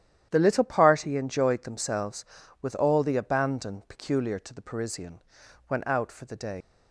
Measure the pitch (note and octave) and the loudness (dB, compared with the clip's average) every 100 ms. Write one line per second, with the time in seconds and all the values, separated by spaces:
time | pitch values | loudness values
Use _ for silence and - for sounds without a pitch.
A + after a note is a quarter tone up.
0 | _ _ _ D#3+ F3+ G#3+ A#3+ - D#3 D3+ | _ _ _ 4 4 4 0 6 8 6
1 | D#3 C#3 C3 C#3+ C3 B2 - A2+ - G#2+ | 0 -4 -4 0 0 0 -6 -10 -4 -4
2 | G2+ - - - - _ C3+ - D3 D3+ | -4 -8 -18 -20 -20 _ -8 0 2 2
3 | D3 C3 - C3+ C3+ C3 A2 G2 _ - | 2 -2 -2 0 0 -4 -8 -12 _ -18
4 | - C#3 A#2+ G2 - A#2+ - A2+ A2+ - | -2 -2 0 -6 -10 -18 -10 -8 -6 -8
5 | F2 E2 _ - - - _ B2+ - C3 | -12 -16 _ -20 -20 -20 _ -6 -2 -2
6 | A2+ - B2 G#2+ A2+ F#2+ - _ _ | -2 -10 -16 -12 -10 -10 -14 _ _